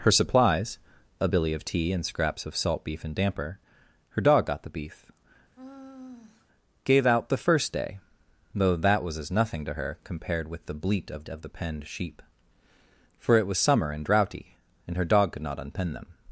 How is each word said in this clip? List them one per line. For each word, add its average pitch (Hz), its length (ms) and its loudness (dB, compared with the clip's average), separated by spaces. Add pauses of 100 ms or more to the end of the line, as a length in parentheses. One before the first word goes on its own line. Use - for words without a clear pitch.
Her 110 100 6
supplies, 101 680 2 (400)
a 95 80 0
billy 85 260 2
of 78 140 -4
tea 85 260 0
and 90 140 -2
scraps - 400 -4
of 76 100 -10
salt 82 300 -2
beef 78 180 -6
and 78 100 -6
damper 92 460 -2 (520)
(her 104 100 -2
dog 139 240 6
got 73 180 -4
the - 60 -10
beef), - 420 -10 (1700)
gave 135 220 4
out 120 220 2
the 131 100 0
first - 340 2
day, 71 240 -6 (560)
though 92 240 2
that 92 260 2
was 80 140 -4
as 73 140 -8
nothing 92 340 0
to 73 80 -6
her 71 300 -6
compared 82 440 -4
with 80 200 -10
the - 80 -6
bleat 92 340 -2
of 78 180 -10
of 80 160 -10
the 76 80 -12
penned 78 380 -6
sheep, - 340 -8 (960)
for - 180 4
it 107 120 4
was 98 100 -2
summer 110 320 2
and 76 160 -6
droughty, 101 520 0 (300)
and 87 80 -4
her 90 100 0
dog 101 260 4
could - 100 -10
not 73 160 -4
unpen 73 360 -4
them. - 160 -10 (220)